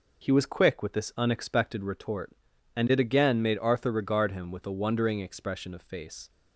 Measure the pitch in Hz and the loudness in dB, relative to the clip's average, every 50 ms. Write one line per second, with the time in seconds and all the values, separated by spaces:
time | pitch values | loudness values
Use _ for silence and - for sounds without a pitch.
0 | _ _ _ _ - - 135 139 135 - - - 190 156 - - - 101 - 110 | _ _ _ _ 2 4 4 4 4 2 0 4 4 4 4 2 -6 -2 -2 -4
1 | 107 - _ - 120 120 120 - - - - 120 110 - - 107 98 98 95 _ | -4 -4 _ -2 0 0 0 -2 -4 0 0 0 0 0 -4 -6 -6 -6 -8 _
2 | - - 107 95 - - _ _ _ _ _ _ _ _ _ 117 117 117 131 127 | -6 -6 -6 -6 -6 -10 _ _ _ _ _ _ _ _ _ -2 2 2 2 2
3 | 123 113 127 135 147 139 123 113 113 110 110 98 - 117 120 123 - 131 110 110 | 2 2 2 2 4 4 2 2 2 0 0 0 2 0 0 2 0 -2 -2 -2
4 | 101 101 107 107 107 101 98 92 87 87 90 92 - 101 98 95 101 107 113 113 | -2 0 0 2 2 0 -2 -6 -8 -8 -10 -8 -8 -8 -4 -2 0 0 2 2
5 | 113 113 107 104 95 - - - _ 98 92 - - 92 87 87 - _ - 87 | 2 0 0 -2 -6 -8 -12 -10 _ -8 -8 -8 -8 -12 -12 -12 -12 _ -12 -10
6 | 78 76 - - - _ _ _ _ _ _ | -10 -12 -14 -18 -18 _ _ _ _ _ _